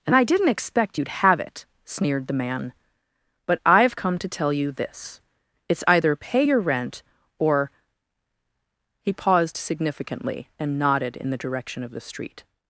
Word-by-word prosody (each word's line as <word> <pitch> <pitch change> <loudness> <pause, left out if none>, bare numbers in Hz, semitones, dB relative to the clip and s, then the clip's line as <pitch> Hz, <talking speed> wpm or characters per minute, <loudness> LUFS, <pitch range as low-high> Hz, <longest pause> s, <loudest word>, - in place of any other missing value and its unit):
"And - - +4
I 260 - +8
didn't 350 +5 +3
expect 230 - -1
you'd 145 - -2
have 190 -4 +5
it," - - -10 0.2
sneered 135 -2 -2
the - - -4
man. 125 -1 -4 0.7
"But - - +1
I've 240 +1 +7
come 180 -1 -2
to 190 - -6
tell 145 -5 -1
you 145 0 -1
this. 135 - -8 0.5
It's 170 -2 -1
either 165 -4 +6
pay 250 - 0
your 280 -3 +4
rent 135 - -2 0.4
or" 145 -3 +1 1.3
He 200 - -2
paused 175 -4 +2
significantly 160 -3 -5
and 145 -2 -3
nodded 140 -4 +1
in 135 - -6
the 130 - -3
direction 130 0 -6
of 120 - -11
the - - -9
street. - - -12
150 Hz, 160 wpm, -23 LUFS, 135-190 Hz, 1.3 s, I